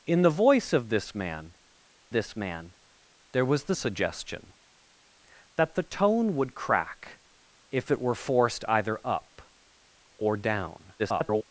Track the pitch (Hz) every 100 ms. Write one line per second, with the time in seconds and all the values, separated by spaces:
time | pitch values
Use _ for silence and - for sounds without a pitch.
0 | - 170 175 151 240 269 - 156 113 110
1 | - 104 90 80 80 - _ _ _ _
2 | _ 117 - 110 98 82 85 _ _ _
3 | _ _ _ 127 127 143 - 185 123 92
4 | 87 - - 85 - _ _ _ _ _
5 | _ _ _ - _ - 160 - 170 -
6 | 202 226 226 147 127 - - 104 80 -
7 | - - _ _ _ _ _ 131 - 147
8 | 123 113 - 123 120 - - 110 104 107
9 | 131 95 _ - - _ _ _ _ _
10 | _ - 107 107 110 107 85 - - -
11 | 107 92 - 107 -